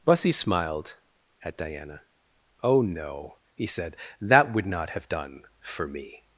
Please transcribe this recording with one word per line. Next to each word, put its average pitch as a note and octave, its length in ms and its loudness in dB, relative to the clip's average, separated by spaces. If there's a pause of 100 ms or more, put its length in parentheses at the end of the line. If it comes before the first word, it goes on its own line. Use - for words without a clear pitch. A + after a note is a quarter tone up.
Bussy D3+ 280 4
smiled E2 640 0 (480)
at E2+ 140 -10
Diana. D2+ 440 -10 (640)
"Oh, C3 180 4
no," D2+ 560 -6 (160)
he - 140 -6
said, E2+ 280 -2 (240)
"that B2 320 6
would A2 140 0
not E2+ 260 -4
have - 200 -8
done C#2+ 340 -6 (180)
for - 280 -8
me." C#2+ 340 -14 (140)